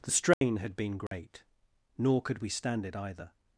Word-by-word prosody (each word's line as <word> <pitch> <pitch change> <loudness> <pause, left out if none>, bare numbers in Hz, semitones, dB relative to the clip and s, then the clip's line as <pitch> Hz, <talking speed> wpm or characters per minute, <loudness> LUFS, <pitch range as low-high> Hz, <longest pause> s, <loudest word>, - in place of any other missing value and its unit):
The - - -5
strain 135 -10 +5
had 95 -1 -7
been 100 -1 -3
great. 95 -3 -10 0.5
Nor 130 +1 +4
could 130 - -4
we 110 - -5
stand 115 0 -2
it 95 - -9
either. 100 -3 -9
105 Hz, 185 wpm, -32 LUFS, 95-125 Hz, 0.5 s, strain